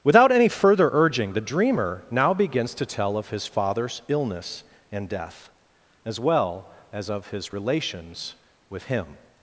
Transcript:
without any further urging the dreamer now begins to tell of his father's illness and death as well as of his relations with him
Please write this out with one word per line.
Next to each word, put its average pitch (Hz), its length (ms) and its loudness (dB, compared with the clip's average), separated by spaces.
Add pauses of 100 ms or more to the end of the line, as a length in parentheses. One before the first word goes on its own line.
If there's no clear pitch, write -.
without 233 280 8
any 240 160 6
further 196 440 4
urging 127 420 2
the 107 80 0
dreamer 123 680 -2
now 135 240 2
begins 127 420 -2
to - 120 -4
tell 101 300 -2
of 107 120 -6
his 104 160 -6
father's 107 640 -4
illness 120 560 -4 (280)
and 101 160 -8
death 87 420 -10 (540)
as 113 160 -8
well 113 520 0 (200)
as 104 200 -8
of 101 180 -8
his 98 240 -10
relations 101 840 -6 (340)
with 95 160 -10
him 87 320 -4 (260)